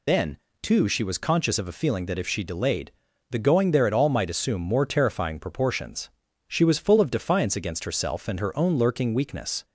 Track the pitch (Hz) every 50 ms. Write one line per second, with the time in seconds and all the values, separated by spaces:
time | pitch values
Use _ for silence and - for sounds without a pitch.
0 | _ - 175 175 95 76 69 - _ _ _ _ - - 220 226 120 101 - -
1 | 113 92 90 - - - 160 170 147 - 104 - 95 90 - - - 151 113 92
2 | 90 90 90 92 90 - - - 95 82 87 87 110 139 110 82 69 - _ _
3 | _ _ _ _ _ _ - 117 107 135 156 185 196 185 151 143 123 104 101 117
4 | 143 151 135 117 98 85 85 - - 139 113 90 85 87 107 131 143 - - 156
5 | 139 110 - - 90 80 80 76 - 87 - - 131 127 - - 69 55 - -
6 | - - _ _ _ _ _ _ _ _ - - 170 165 156 - - - 208 220
7 | 196 123 - 110 - - 175 196 143 101 - 101 85 90 82 - - 87 - -
8 | - 76 67 90 - - - 87 104 98 - 139 165 185 170 127 117 120 - -
9 | 131 120 110 123 143 - - 76 57 - - - - _